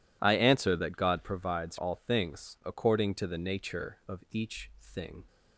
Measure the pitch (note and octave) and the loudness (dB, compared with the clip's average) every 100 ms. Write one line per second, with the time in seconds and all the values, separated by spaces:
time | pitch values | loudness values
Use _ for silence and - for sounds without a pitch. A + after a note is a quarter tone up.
0 | _ _ G2+ G#2 B2 C3+ G2+ E2+ E2+ F#2 | _ _ 4 6 6 6 4 2 0 0
1 | F#2 F2+ - F#2+ F2+ E2+ E2 - F2+ E2+ | 2 2 -2 -4 -2 -2 -4 -6 -4 -4
2 | - A#2+ E2+ C#2+ - - - - A#2 A2 | 0 0 0 -6 -16 -12 -12 0 2 4
3 | G#2 G2 F#2 E2+ F2+ F#2+ - E2+ F2 - | 2 -2 -4 -4 -2 -4 -4 -8 -8 -12
4 | - F#2+ _ A2 A2 - - - - - | -12 -12 _ -4 -4 -8 -14 -18 -12 -10
5 | E2+ - - _ _ | -10 -14 -18 _ _